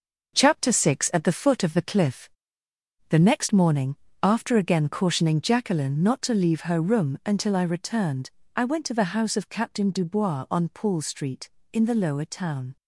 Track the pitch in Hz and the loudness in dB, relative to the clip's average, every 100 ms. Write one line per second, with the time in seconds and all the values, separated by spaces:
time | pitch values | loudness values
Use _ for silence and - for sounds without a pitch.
0 | _ _ _ - 277 320 262 - 165 135 | _ _ _ 2 4 4 0 0 0 0
1 | - 170 170 - 190 170 170 170 - 208 | -2 0 0 0 0 0 0 -2 0 0
2 | 156 - - _ _ _ _ _ _ _ | 0 -2 -20 _ _ _ _ _ _ _
3 | _ 156 185 302 - 202 170 143 131 139 | _ 4 6 4 2 2 4 2 -2 -6
4 | - _ 185 226 - 233 175 165 147 - | -16 _ 0 0 2 0 2 2 0 0
5 | 180 - 165 156 - 240 - 170 135 143 | 0 2 2 2 2 0 0 -2 0 0
6 | 190 262 - 214 175 156 165 170 165 233 | 0 0 -2 2 2 0 0 -2 2 0
7 | 143 135 - 202 214 190 175 175 - 226 | 0 -4 -4 -2 0 0 0 -4 -4 -2
8 | 175 131 131 _ - - 247 320 - 233 | -2 -4 -8 _ -8 -4 -2 -4 -4 -2
9 | 180 208 220 220 - - 233 - 202 185 | -2 -2 -2 -4 -6 -6 -6 -2 -2 0
10 | 170 214 208 139 - 175 170 - 214 175 | -2 -2 -2 -4 -2 -2 -2 -4 -2 -2
11 | - - 139 127 - _ _ 226 226 233 | -4 -6 -8 -8 -14 _ _ -2 0 0
12 | 170 143 156 - 175 139 127 - | 0 -2 -6 -6 -6 -6 -8 -12